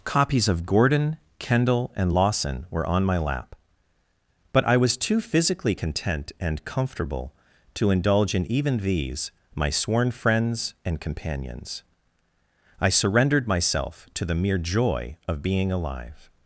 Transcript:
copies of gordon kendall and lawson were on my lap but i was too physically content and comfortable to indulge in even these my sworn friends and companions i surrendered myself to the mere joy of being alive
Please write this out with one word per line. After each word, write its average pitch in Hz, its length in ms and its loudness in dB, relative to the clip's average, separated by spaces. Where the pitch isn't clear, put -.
copies 139 440 0
of 85 180 0
gordon 139 520 2
kendall 123 580 0
and 90 180 0
lawson 85 600 0
were 82 160 -2
on 90 160 0
my 95 140 0
lap 73 400 -6
but 131 120 4
i 123 120 4
was 123 180 2
too - 240 0
physically 165 560 0
content 78 640 -4
and 78 260 -2
comfortable 71 680 -4
to 104 140 2
indulge 98 460 4
in 90 160 2
even 135 300 0
these 76 500 -2
my 73 160 0
sworn 120 400 0
friends 113 640 0
and 82 160 -2
companions 67 800 -8
i 95 120 4
surrendered 123 580 2
myself 82 680 -2
to 92 120 -4
the 82 80 0
mere 95 240 2
joy 85 580 -2
of 73 160 -4
being 95 300 0
alive 67 580 -6